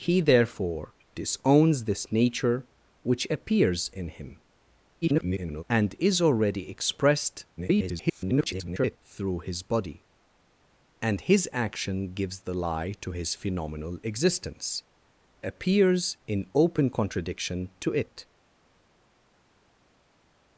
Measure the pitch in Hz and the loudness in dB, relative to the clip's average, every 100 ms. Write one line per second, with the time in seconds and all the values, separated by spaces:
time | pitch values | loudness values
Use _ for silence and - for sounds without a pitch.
0 | - 180 147 123 117 - 90 80 76 _ | 4 4 6 6 6 0 -4 -4 -8 _
1 | _ - 87 - 131 147 160 139 110 98 | _ -8 -6 -2 6 6 6 2 -2 -4
2 | - 110 123 - 123 123 - _ _ _ | 0 2 2 2 0 -2 -6 _ _ _
3 | 117 127 - 156 - 220 113 87 - 98 | -2 -2 0 -4 0 2 2 2 -4 -6
4 | 85 - 73 78 _ _ _ _ _ _ | -8 -8 -14 -14 _ _ _ _ _ _
5 | 165 147 90 92 87 76 - 117 104 - | 0 0 0 -4 -4 -8 -2 2 2 2
6 | 185 175 170 117 104 98 90 98 - - | 0 4 2 4 2 0 -8 -6 -6 2
7 | 139 147 - - - - 90 208 90 85 | 2 2 -2 -8 -18 -10 0 0 0 -2
8 | - - 95 131 - 95 87 92 135 - | -4 -4 0 0 0 -6 -6 -2 -2 -4
9 | _ - 98 87 95 90 - 113 87 73 | _ -6 -4 -4 -6 -8 -2 -2 -2 -14
10 | _ _ _ _ _ _ _ _ _ _ | _ _ _ _ _ _ _ _ _ _
11 | 113 101 - 196 - 127 110 - - 95 | -2 -2 2 2 2 -2 -4 -4 -6 -4
12 | 95 95 95 92 - 90 85 80 87 101 | -4 -4 -6 -6 -6 -4 -2 -2 -4 -6
13 | - 87 82 - 101 90 78 76 80 90 | -8 -6 -6 -4 -4 -4 -4 -8 -8 -8
14 | 113 110 175 - 80 - - - _ _ | -8 -2 0 -2 -8 -10 -10 -10 _ _
15 | _ _ _ _ 98 - 180 202 185 180 | _ _ _ _ -10 -4 0 4 4 4
16 | 175 - - 101 95 139 170 165 131 - | -2 -8 -4 -4 0 2 2 2 0 0
17 | 101 101 87 85 - 90 95 _ - 147 | -2 -2 -6 -8 -6 -6 -6 _ -2 -2
18 | - - - _ _ _ _ _ _ _ | -4 -10 -20 _ _ _ _ _ _ _
19 | _ _ _ _ _ _ _ _ _ _ | _ _ _ _ _ _ _ _ _ _
20 | _ _ _ _ _ | _ _ _ _ _